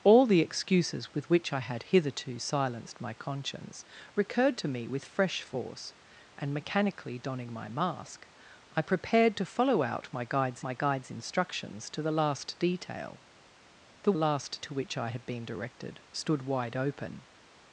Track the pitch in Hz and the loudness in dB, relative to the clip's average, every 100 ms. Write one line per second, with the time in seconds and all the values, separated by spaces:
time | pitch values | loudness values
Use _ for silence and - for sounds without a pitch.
0 | 202 233 254 180 156 - - 185 160 143 | 12 10 10 6 4 -4 4 4 4 -4
1 | 117 147 - 170 - 139 113 120 - 190 | -6 -6 2 2 2 -4 -4 -6 4 4
2 | 143 - - 120 - 143 135 117 - - | 4 -6 -8 -8 -2 0 0 -2 -12 -10
3 | 117 110 - 139 139 - - - - - | -10 -8 -8 -6 -8 -10 -14 -16 -18 -20
4 | - - 202 - 269 247 160 123 117 135 | -6 -2 0 4 2 2 -4 -4 -4 -6
5 | - - 190 - - 135 92 - - - | -4 0 2 0 -6 -6 -6 -10 -16 -18
6 | - - - - 143 143 - 202 208 - | -20 -20 -20 -8 -4 -4 -2 0 0 -2
7 | - 123 139 127 120 113 107 120 180 139 | -10 -8 -6 -6 -8 -10 -8 -2 -2 -4
8 | - - - - - - - - - 185 | -12 -18 -20 -20 -20 -20 -4 -4 0 -2
9 | - 226 226 214 185 - 262 214 120 113 | 4 6 6 2 -4 2 2 4 2 -2
10 | - 135 120 139 131 123 131 127 143 135 | -6 -6 0 0 0 -2 -8 0 0 0
11 | 131 113 - - 175 - 117 104 - - | -4 -10 -2 -2 -2 -6 -10 -12 -8 -4
12 | 151 156 151 135 - - 175 180 - 110 | -2 2 2 0 -8 -2 0 0 -6 -10
13 | 69 - - - - - - - - - | -10 -14 -20 -20 -20 -20 -20 -20 -20 -2
14 | - 180 156 143 - - - 139 127 135 | 0 2 2 0 -4 -12 -6 -6 -4 -4
15 | 117 117 - 123 117 101 117 - - - | -4 -6 -8 -8 -6 -8 -8 -10 -12 -12
16 | - - - 151 131 135 120 131 139 - | -14 -6 -2 -2 0 -4 -2 -2 -2 -4
17 | 101 - - - - - - | -10 -10 -18 -20 -20 -20 -20